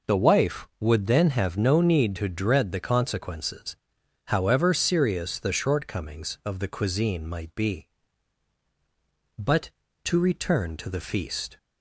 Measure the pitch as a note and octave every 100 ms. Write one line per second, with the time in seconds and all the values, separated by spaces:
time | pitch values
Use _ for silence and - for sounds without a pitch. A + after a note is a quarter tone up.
0 | - G2 A#2+ G3 G#2 - - _ A2 A2+
1 | G2 B2+ F3 B2 F#2 F2 A#2 D#3 F3 D#3+
2 | A2 F#2+ G2+ F2 G2 C#3 G#2 F#2 - B2
3 | B2 F#2+ - D#2+ - - - - _ _
4 | _ _ - G2+ F#2 C3 F3 F3 - F3
5 | B2+ F2+ E2+ - G2+ - C3+ D3 - F#2
6 | D2+ D2+ D#2+ - G#2 F#2+ G2 - G2+ F#2
7 | A2+ F2 D#2+ E2+ E2 - A2 E2 _ _
8 | _ _ _ _ _ _ _ _ _ _
9 | _ _ _ - G2+ D#3 - _ _ _
10 | - F3 F#3 F3 - D#3 F2 D#2+ - F#2
11 | - G#2 A1 - - - _ _